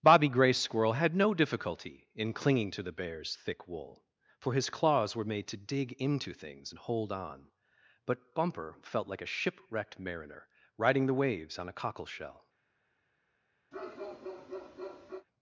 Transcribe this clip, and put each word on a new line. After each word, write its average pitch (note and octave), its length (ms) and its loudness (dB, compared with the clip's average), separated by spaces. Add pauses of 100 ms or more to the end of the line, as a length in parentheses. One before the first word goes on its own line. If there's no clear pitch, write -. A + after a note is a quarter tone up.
Bobby D#3 260 10
Gray B2+ 220 6
Squirrel A2 420 2
had D#3+ 220 2
no G3 200 4
difficulty F#2 800 -2
in A2 180 -4
clinging A#2+ 380 2
to G#2 100 -8
the F2+ 100 -6
Bear's E2 440 -8
thick - 320 -8
wool, D#2 360 -12 (360)
for B2+ 140 -2
his C3 140 0
claws C#3 480 2
were A2+ 80 -2
made G#2 220 -2
to - 120 -10
dig B2+ 420 -4
into C3+ 340 0
things C#2 400 -14
and E2+ 80 -16
hold A2 380 -4
on; D#2 360 -8 (540)
but - 300 -4
Bumper F2+ 480 -2
felt G2+ 260 -4
like F#2+ 140 -6
a - 100 -8
shipwrecked - 680 -4
mariner D#2+ 520 -10 (260)
riding C3 300 4
the C3 80 2
waves A#2+ 440 -2
on F2+ 120 -8
a - 40 -14
cockle G#2 320 -6
shell. - 380 -12 (3000)